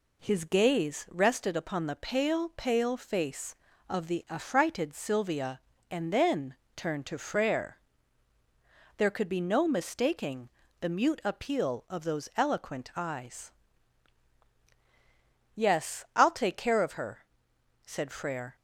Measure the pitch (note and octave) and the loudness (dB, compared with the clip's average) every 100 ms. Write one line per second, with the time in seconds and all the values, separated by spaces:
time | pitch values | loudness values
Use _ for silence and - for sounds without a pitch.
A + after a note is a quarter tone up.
0 | _ _ - G3 D#3+ F#3+ A#3 C4+ D3+ - | _ _ -2 -2 2 4 6 4 0 -4
1 | - E3+ G#3 B3 G3+ E3+ - F#3 D#3 D3 | -12 4 4 4 -2 -4 -4 -4 -2 -6
2 | - B3+ C#4+ E4 E4+ - C4 A#3 A#3+ B3 | -4 -2 0 0 -2 -4 0 2 0 -4
3 | - G3 D3 - - - _ _ - F#3 | -2 -2 -2 -4 -14 -16 _ _ -6 -6
4 | E3 F3 - D#3+ - C#4 D#4+ D#4 D3+ - | -2 -4 -4 -10 2 4 4 0 -6 -6
5 | - G#3+ F#3+ D3+ C3 C3 _ _ _ F3 | -2 0 0 -2 -4 -8 _ _ _ -6
6 | E3 G#3+ F4 G3+ C3+ - _ - E3+ D3 | 0 4 4 2 -4 -12 _ -6 -4 -4
7 | C3+ D3+ - G#3 A3 D3 - - _ _ | -6 -10 -4 0 2 0 -2 -12 _ _
8 | _ _ _ _ _ _ _ - - - | _ _ _ _ _ _ _ -20 -20 0
9 | G#3 - F#3 F#3 F3 A3+ E4+ A3+ - - | 0 2 -2 0 2 4 4 2 -2 0
10 | B3+ E4+ E3 B2+ A#2+ _ _ _ F3 F3 | 0 0 -4 -6 -12 _ _ _ -4 2
11 | C4+ D#4 G#3 - - C#4 D#3 A#2+ _ F3+ | 0 0 -4 -4 -4 0 0 -2 _ -6
12 | D#3+ D3+ - - C#4+ G#3+ - C3+ - - | -2 -4 -2 0 2 0 -4 -10 -8 -6
13 | E3+ C#3+ B2 - - _ _ _ _ _ | -4 -6 -10 -16 -18 _ _ _ _ _
14 | _ _ _ _ _ _ _ _ _ _ | _ _ _ _ _ _ _ _ _ _
15 | _ _ _ _ _ - G#3+ E3 - - | _ _ _ _ _ 2 4 4 0 -12
16 | - - D4 D#4+ G3 - A#3+ A3+ E3+ - | -4 6 6 6 -2 0 2 2 2 -2
17 | A#2 - _ _ _ _ _ _ - - | -8 -8 _ _ _ _ _ _ -12 -6
18 | C#3+ - D3+ B2+ B2 - | -6 -6 -6 -6 -8 -12